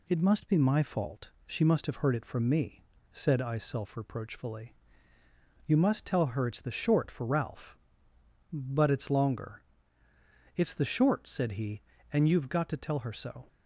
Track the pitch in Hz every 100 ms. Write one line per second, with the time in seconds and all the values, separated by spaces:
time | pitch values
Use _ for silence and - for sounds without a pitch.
0 | _ 175 185 208 - 175 131 143 151 -
1 | 80 - - _ - - 160 160 - -
2 | 143 117 - 127 117 156 131 - _ _
3 | _ - - 127 123 113 - 117 101 -
4 | 107 117 110 - 123 110 117 _ _ _
5 | _ _ _ _ _ _ - 151 185 214
6 | - 180 147 123 123 - 131 - - 202
7 | - - 120 147 101 - - - _ _
8 | _ _ _ _ _ 156 131 135 147 143
9 | - 139 139 127 - - _ _ _ _
10 | _ _ _ _ _ - 175 - 147 -
11 | 262 196 - - 120 98 107 104 _ _
12 | - 147 151 170 131 170 165 151 - 147
13 | 113 - 120 - - _